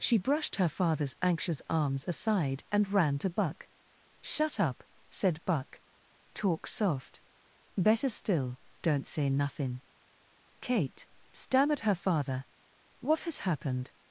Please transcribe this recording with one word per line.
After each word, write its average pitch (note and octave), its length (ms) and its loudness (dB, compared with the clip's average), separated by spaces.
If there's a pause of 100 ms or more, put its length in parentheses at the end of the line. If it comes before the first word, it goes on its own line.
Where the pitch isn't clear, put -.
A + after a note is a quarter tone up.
She - 160 2
brushed C#4+ 380 0
her F#3 120 2
father's D3+ 540 0
anxious E3+ 480 0
arms D3 380 0
aside E3+ 640 0
and G#3 200 2
ran D#3 280 2
to F#3+ 100 -2
Buck. - 400 -2 (500)
"Shut - 400 -4
up!" D3 240 -2 (280)
said F3 340 -2
Buck. D3+ 340 -2 (540)
"Talk F3+ 320 -2
soft. - 560 -2 (560)
Better A3 320 4
still, C3+ 480 0 (240)
don't D3 240 0
say C#3+ 240 0
nothin'!" C3+ 520 -2 (760)
"Kate," G3+ 460 -2 (280)
stammered C#4+ 480 2
her G#3+ 120 2
father, C#3+ 520 0 (540)
"what D4+ 220 0
has - 180 -4
happened?" C3 520 -2 (180)